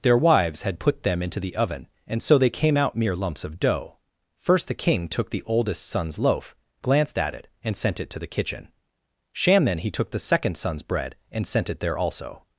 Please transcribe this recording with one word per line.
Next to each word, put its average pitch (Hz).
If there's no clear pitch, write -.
Their 120
wives 120
had 95
put -
them 87
into 90
the 90
oven, 85
and 113
so 147
they 131
came 151
out 143
mere 110
lumps 87
of 80
dough. 95
First -
the 120
king 90
took -
the 127
oldest 113
son's 82
loaf, -
glanced 143
at 76
it, -
and 107
sent -
it 80
to 82
the 82
kitchen; -
sham 180
then 87
he 101
took -
the 107
second 110
son's 80
bread 71
and 110
sent -
it 80
there 82
also. 80